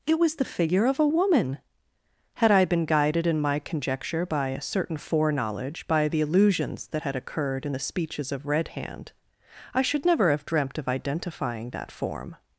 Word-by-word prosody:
It 320 Hz, +2 st, +2 dB
was 330 Hz, -2 st, +3 dB
the 270 Hz, -, 0 dB
figure 180 Hz, +4 st, +1 dB
of 270 Hz, +2 st, +1 dB
a 305 Hz, -, +5 dB
woman! 300 Hz, -, +3 dB, 0.8 s
Had 225 Hz, -3 st, +4 dB
I 190 Hz, -2 st, +7 dB
been 170 Hz, -3 st, +1 dB
guided 155 Hz, +2 st, +2 dB
in 160 Hz, -2 st, +2 dB
my 145 Hz, 0 st, +1 dB
conjecture 150 Hz, +3 st, -3 dB
by 145 Hz, -5 st, -1 dB
a 135 Hz, +2 st, -5 dB
certain 170 Hz, 0 st, -2 dB
foreknowledge 145 Hz, -, -2 dB
by 155 Hz, -1 st, +3 dB
the 155 Hz, 0 st, 0 dB
allusions 185 Hz, +5 st, +2 dB
that 155 Hz, -1 st, -4 dB
had 140 Hz, -3 st, -4 dB
occurred 135 Hz, +1 st, -3 dB
in 145 Hz, -, -3 dB
the 130 Hz, -, -3 dB
speeches 150 Hz, -3 st, -4 dB
of 140 Hz, 0 st, -5 dB
Red 150 Hz, +3 st, 0 dB
Hand -, -, -9 dB, 0.6 s
I 260 Hz, -, +3 dB
should 280 Hz, +3 st, 0 dB
never 305 Hz, -, +5 dB
have 145 Hz, 0 st, -1 dB
dreamt 145 Hz, -4 st, -1 dB
of 150 Hz, -4 st, -4 dB
identifying 130 Hz, -3 st, -4 dB
that -, -, -8 dB
form. -, -, -7 dB
155 Hz, 185 wpm, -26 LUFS, 140-185 Hz, 0.8 s, I